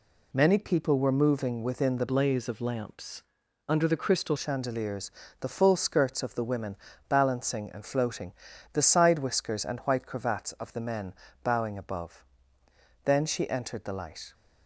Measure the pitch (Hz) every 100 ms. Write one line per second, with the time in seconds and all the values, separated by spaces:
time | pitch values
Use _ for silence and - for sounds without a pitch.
0 | _ _ _ 131 156 190 - 165 156 139
1 | 135 135 147 143 131 117 117 127 135 127
2 | 120 131 139 131 123 110 120 117 107 -
3 | - - _ _ _ _ - 156 156 156
4 | - 185 - 147 - 135 123 113 107 101
5 | - - - _ 131 - 190 185 - 151
6 | 131 - 127 - 120 123 107 101 - -
7 | _ 139 135 123 - 113 104 104 - 135
8 | 123 - 90 - - - - 151 139 180
9 | 170 165 131 - - 107 73 120 - 131
10 | - 123 120 101 - - 113 120 117 113
11 | 95 - - _ 123 117 113 101 92 92
12 | 85 - _ _ _ _ _ _ _ _
13 | - 139 156 - - 127 117 113 - 95
14 | 82 - - _ _ _